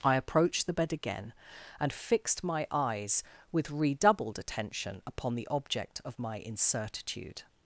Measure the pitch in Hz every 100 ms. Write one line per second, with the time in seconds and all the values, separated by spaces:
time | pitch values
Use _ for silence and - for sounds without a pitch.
0 | 139 131 - 160 175 - - 170 160 160
1 | - 101 107 - - - - - 147 -
2 | - 226 - - 180 160 - 147 131 107
3 | 101 - - - - 165 147 147 151 139
4 | 202 214 110 104 - - 107 - 101 95
5 | - - 127 117 - 143 - 117 98 -
6 | 135 120 117 107 - 107 - 123 107 -
7 | - - - - - _